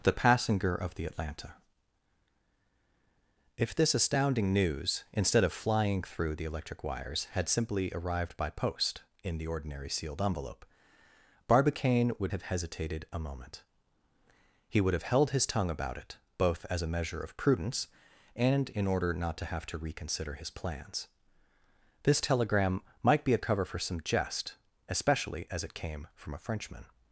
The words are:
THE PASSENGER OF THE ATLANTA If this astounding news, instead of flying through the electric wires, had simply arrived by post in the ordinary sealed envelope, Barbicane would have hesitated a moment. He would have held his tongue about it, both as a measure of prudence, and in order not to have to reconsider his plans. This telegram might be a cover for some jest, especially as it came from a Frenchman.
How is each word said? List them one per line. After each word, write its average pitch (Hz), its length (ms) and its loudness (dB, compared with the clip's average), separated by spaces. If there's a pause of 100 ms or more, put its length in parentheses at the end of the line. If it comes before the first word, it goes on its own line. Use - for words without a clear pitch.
THE 95 100 6
PASSENGER 113 600 4
OF 87 220 -4
THE 82 100 -4
ATLANTA - 480 -8 (2000)
If - 200 0
this 160 180 4
astounding 127 580 2
news, 85 520 2 (100)
instead 107 300 4
of 85 100 2
flying 107 480 2
through 78 360 -2
the 78 80 -6
electric 78 380 -8
wires, 67 500 -4
had 92 140 0
simply 101 460 0
arrived 87 420 -2
by 80 140 -2
post - 540 -4 (200)
in 85 140 -4
the 78 80 -6
ordinary 73 460 -6
sealed 76 280 -6
envelope, 78 460 -2 (840)
Barbicane 123 680 4
would 92 160 0
have 92 120 -4
hesitated 80 680 -4
a - 60 -4
moment. 69 460 -8 (1040)
He 107 120 2
would 92 140 4
have - 160 -4
held 139 220 4
his 135 140 2
tongue 90 260 0
about 69 260 -6
it, - 200 -16 (200)
both 87 320 2
as 87 120 -2
a 82 120 -2
measure 85 260 -4
of 80 160 -10
prudence, 120 520 0 (480)
and 127 340 2
in 101 160 0
order 90 260 2
not 85 260 -2
to - 80 -6
have 82 220 -4
to 80 120 -8
reconsider 78 560 -6
his - 160 -10
plans. - 560 -8 (960)
This 147 180 4
telegram 104 640 2 (180)
might 139 240 4
be 127 80 4
a 110 60 4
cover 98 260 0
for - 140 -8
some 85 220 -4
jest, - 520 -2 (340)
especially - 640 -2
as 82 140 -4
it 80 100 -12
came 78 420 -8
from 92 200 -8
a - 40 -10
Frenchman. - 460 -8 (260)